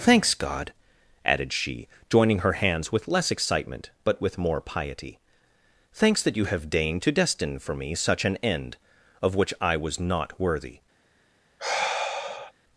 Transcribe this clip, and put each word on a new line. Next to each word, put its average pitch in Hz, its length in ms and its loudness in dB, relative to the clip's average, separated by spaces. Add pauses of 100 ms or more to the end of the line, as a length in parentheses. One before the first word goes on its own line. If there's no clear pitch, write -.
Thanks, - 320 6
God," 71 400 -6 (500)
added 67 300 0
she, 60 340 -6 (220)
joining 113 300 6
her 90 140 2
hands 85 380 0
with - 160 -2
less 175 220 0
excitement - 640 -4 (120)
but - 160 0
with 95 200 -2
more 82 200 0
piety, 69 600 -8 (720)
"thanks 214 300 2
that 127 120 2
You 104 100 0
have 78 260 -4
deigned 80 320 0
to 151 80 4
destine 90 480 -2
for - 160 -6
me 69 180 -6
such - 320 0
an 98 120 0
end, 73 400 -4 (440)
of 95 140 0
which 95 260 2
I 85 160 2
was 78 220 -4
not 87 400 -2
worthy. 85 420 -2 (2000)